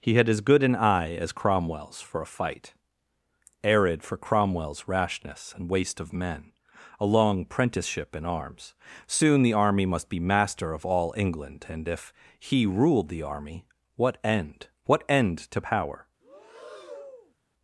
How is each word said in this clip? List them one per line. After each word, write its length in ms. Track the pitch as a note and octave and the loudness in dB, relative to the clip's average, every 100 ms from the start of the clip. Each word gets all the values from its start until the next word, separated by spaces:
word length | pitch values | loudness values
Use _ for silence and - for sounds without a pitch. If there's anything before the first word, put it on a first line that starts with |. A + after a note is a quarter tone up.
He 140 | - | 2
had 120 | A#2 A2+ | 2 4
as 140 | G#2+ | 2
good 220 | G#2 D3 | 4 6
an 120 | C3+ | 6
eye 400 | A#2+ G#2+ F#2 E2 | 2 2 2 0
as 160 | E2+ E2 | -4 -6
Cromwell's 680 | - G#2 F#2+ E2+ D2+ D#2 - | -2 2 2 0 -6 -12 -18
for 200 | - D#2+ | -10 -8
a 100 | D#2 | -8
fight 420 | - E2+ - - _ _ _ _ _ _ _ _ _ | -6 -6 -6 -18 _ _ _ _ _ _ _ _ _
arid 380 | G#2 G#2+ F#2 D#2+ | 2 4 4 0
for 160 | - F#2+ | -6 -10
Cromwell's 720 | - A2 G2+ F2 D#2 D2 - | 0 2 2 0 -4 -8 -2
rashness 680 | F#2 F2+ - - D2 - | -2 -2 -6 -12 -16 -16
and 140 | - F2 | -10 -2
waste 300 | F#2+ F2+ - | -2 -2 -6
of 120 | D#2+ | -8
men, 400 | F2+ F2+ D2 - _ _ - - - | -6 -6 -6 -14 _ _ -20 -20 -4
a 60 | |
long 400 | G#2 A2 G#2+ F#2+ | 2 4 4 2
prenticeship 720 | F2 - B2 F#2+ - - D2 | -2 -2 0 0 -4 -8 -8
in 100 | - | -8
arms. 480 | E2+ F2 C2+ - - _ - - | -6 -6 -8 -16 -20 _ -20 -20
Soon 380 | - - D#3 C#3+ | -6 2 4 6
the 100 | B2 | 6
army 320 | G#2+ G#2 G2 | 4 4 4
must 240 | F#2 E2+ - | 2 0 -2
be 100 | F2 | -4
master 540 | F2 G2+ G2+ - E2 | 2 2 2 -2 -6
of 100 | D#2+ | -6
all 300 | F2+ F2+ E2+ | 0 0 0
England, 520 | A2 G2 D2+ C#2+ D2 - | 0 0 -2 -10 -14 -12
and 180 | D#2+ D#2+ | -8 -6
if 240 | E2+ - _ - _ | -6 -10 _ -20 _
he 260 | - C3+ | -2 2
ruled 420 | G#2+ F#2+ D3+ C3 D#2 | 2 2 2 2 -2
the 140 | D#2+ | -8
army, 460 | D2 D2 D2 F2 _ _ _ | -8 -8 -10 -14 _ _ _
what 220 | - B2 - | -2 -2 0
end, 460 | A2 A2 D2+ - - _ | 0 0 -2 -12 -20 _
what 180 | - D3+ - | 0 0 4
end 300 | C#3 G#2+ E2 - | 2 4 -2 -6
to 100 | - | -8
power? 480 | - G#2+ D#2 - - _ _ - - - - - - C#5+ C#5 B4+ F#4+ _ _ _ | -2 -2 -2 -10 -18 _ _ -20 -20 -20 -20 -18 -16 -16 -16 -20 _ _ _ _